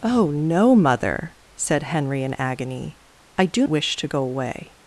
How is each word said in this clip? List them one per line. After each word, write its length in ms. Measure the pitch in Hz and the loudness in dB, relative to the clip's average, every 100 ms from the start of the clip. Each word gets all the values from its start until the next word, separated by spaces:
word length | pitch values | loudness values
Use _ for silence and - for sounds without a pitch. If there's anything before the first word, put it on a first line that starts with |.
"Oh, 280 | 226 247 170 | 2 2 2
no, 440 | 147 156 170 240 | 0 0 4 6
mother," 600 | 240 151 120 95 67 165 _ _ | 6 6 2 0 -4 -8 _ _
said 280 | - - 147 | -10 -2 -2
Henry 400 | 139 160 139 139 | -2 -4 -2 -4
in 100 | 131 | -6
agony, 640 | - 131 127 127 127 156 - _ _ _ - | -4 -6 -6 -8 -10 -12 -16 _ _ _ 0
"I 80 | |
do 220 | 185 - 277 | 0 2 0
wish 280 | 156 - - | 0 -2 -6
to 100 | 147 | -4
go 140 | 147 | -4
away. 520 | 131 131 123 - - _ | -4 -4 -6 -8 -14 _